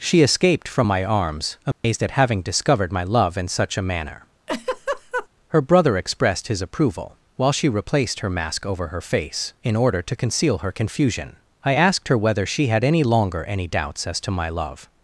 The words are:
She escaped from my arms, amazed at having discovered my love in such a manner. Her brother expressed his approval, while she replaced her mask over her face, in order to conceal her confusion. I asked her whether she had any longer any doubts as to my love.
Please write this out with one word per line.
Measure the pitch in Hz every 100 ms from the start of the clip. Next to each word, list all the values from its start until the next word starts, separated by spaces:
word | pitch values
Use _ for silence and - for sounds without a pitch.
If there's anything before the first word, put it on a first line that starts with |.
She | - 175
escaped | 143 - 185 160 -
from | -
my | 104 95
arms, | 95 107 85 76 - - -
amazed | - 117 110
at | 107
having | - 131 104
discovered | 87 - - 123 90
my | 92
love | 90 117 92 85
in | 90
such | - 101 -
a |
manner. | 95 87 76 - - _ - 254 - - - 539 - 494 - _ _
Her | 156
brother | 131 180 151 95
expressed | - - 120 90 -
his | 98
approval, | 90 - 143 85 - - _ -
while | 131
she | 139 156
replaced | 104 - 147 120 -
her | 101
mask | 90 80 - -
over | 90 85
her | 85
face, | - 113 76 - - _
in | 120 110
order | 127 90
to | - -
conceal | 117 - 160 95
her | 98
confusion. | - 107 - 139 - 69 - _ _
I | 139
asked | 135 180 180 -
her | 123
whether | 107 104 95
she | - 139
had | 110
any | 127 165
longer | 131 117 98 85 78
any | 101 87
doubts | 92 73 - -
as | 85
to | -
my | 92 82
love. | 82 76 67 - _